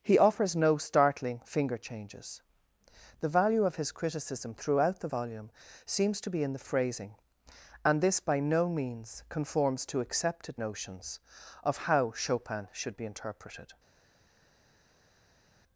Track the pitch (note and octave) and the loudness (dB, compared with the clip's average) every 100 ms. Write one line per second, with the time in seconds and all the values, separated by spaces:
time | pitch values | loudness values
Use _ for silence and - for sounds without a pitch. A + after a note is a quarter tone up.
0 | - F#3+ G3+ G#3 G3 E3 D#3 D3+ - D3+ | 6 8 6 6 0 4 4 4 2 6
1 | C#3+ - B2+ A#2+ - D3+ C#3 A#2 - A2+ | 6 4 -6 -6 -4 -2 0 -2 -6 -10
2 | G2+ - - - _ _ _ _ _ - | -10 -12 -14 -16 _ _ _ _ _ -20
3 | - - D#3 F3 G#3 A3+ F#3+ - D3 - | -20 -6 2 4 4 4 2 0 -6 -4
4 | E3 D3+ - C3+ A#2 A2+ - C#3+ D#3+ F#3+ | -4 -4 -6 -8 -8 -6 2 4 4 0
5 | D#3+ B2+ A#2+ A2 A2 - - - - - | -6 -4 -4 -8 -14 -18 -20 -20 -6 0
6 | G3+ G3+ - F3 C#3 C3+ - C3+ B2+ A#2+ | 0 0 -4 -2 -2 -4 -2 0 0 -2
7 | G2+ G#2+ _ _ - - - - D3+ D3+ | -10 -14 _ _ -20 -20 -20 -2 2 4
8 | F#3 F#3 - C#3+ D3 D#3+ F3 E3 B2+ A#2 | 2 2 0 0 2 2 2 -2 -4 -8
9 | A2+ - - D#3+ D3 D#3 C#3 C3 - C3+ | -12 -16 -8 -6 -2 0 0 0 -4 -4
10 | A#2 - C3+ C3 - - A2 G2+ - F#2 | -2 -2 -2 -4 -12 -6 -6 -6 -10 -12
11 | - - _ - - - - - - D3+ | -12 -14 _ -20 -20 -4 -4 -2 2 2
12 | A#2+ - - B2 - G#2+ G2 - B2 G2+ | 2 -2 -2 -2 -2 -8 -6 -10 -10 -6
13 | A2 G2+ A2 G#2 - - - - _ _ | -10 -8 -10 -10 -16 -16 -18 -20 _ _
14 | _ _ _ _ _ _ _ _ _ _ | _ _ _ _ _ _ _ _ _ _
15 | _ _ _ _ _ _ _ | _ _ _ _ _ _ _